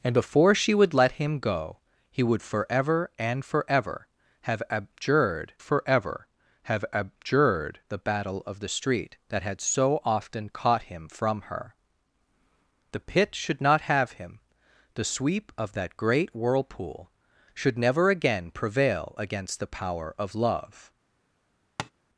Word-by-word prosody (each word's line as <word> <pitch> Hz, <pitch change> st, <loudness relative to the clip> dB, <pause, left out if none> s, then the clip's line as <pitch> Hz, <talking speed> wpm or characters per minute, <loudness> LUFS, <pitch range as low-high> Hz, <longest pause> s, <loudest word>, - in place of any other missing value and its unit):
And 125 Hz, -, 0 dB
before 150 Hz, -, +6 dB
she 215 Hz, +2 st, +3 dB
would 200 Hz, -4 st, +6 dB
let 130 Hz, -1 st, +6 dB
him 150 Hz, +2 st, -2 dB
go 100 Hz, -10 st, -3 dB, 0.4 s
he 130 Hz, -, +1 dB
would 115 Hz, -2 st, +2 dB
forever 135 Hz, +11 st, 0 dB
and 120 Hz, +4 st, -2 dB
forever 140 Hz, -3 st, 0 dB, 0.3 s
have -, -, -3 dB
abjured -, -, 0 dB
forever -, -, 0 dB, 0.4 s
have -, -, -2 dB
abjured 100 Hz, -2 st, +1 dB
the -, -, -6 dB
Battle 100 Hz, -2 st, -3 dB
of 100 Hz, 0 st, -10 dB
the 100 Hz, -, -7 dB
Street 125 Hz, +5 st, -2 dB
that 105 Hz, -2 st, -2 dB
had 100 Hz, -1 st, -6 dB
so 135 Hz, +3 st, +3 dB
often 110 Hz, -1 st, -2 dB
caught 120 Hz, 0 st, +1 dB
him 80 Hz, -3 st, -14 dB
from 110 Hz, 0 st, -2 dB
her. -, -, -10 dB, 1.2 s
The -, -, -6 dB
Pit -, -, +2 dB
should 135 Hz, -, -3 dB
not 150 Hz, +3 st, +4 dB
have 135 Hz, -4 st, +3 dB
him; 85 Hz, -1 st, -16 dB, 0.5 s
the -, -, -3 dB
sweep 180 Hz, +11 st, -1 dB
of 110 Hz, -3 st, -5 dB
that 95 Hz, -4 st, -6 dB
great 120 Hz, -, +1 dB
whirlpool 125 Hz, +4 st, -3 dB, 0.4 s
should 120 Hz, -, 0 dB
never 130 Hz, +11 st, +4 dB
again 125 Hz, -, +1 dB
prevail 130 Hz, +5 st, 0 dB
against 105 Hz, -2 st, -6 dB
the -, -, -4 dB
power 85 Hz, -4 st, -7 dB
of 105 Hz, 0 st, -5 dB
love. 115 Hz, +1 st, -3 dB
120 Hz, 140 wpm, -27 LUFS, 105-140 Hz, 1.2 s, before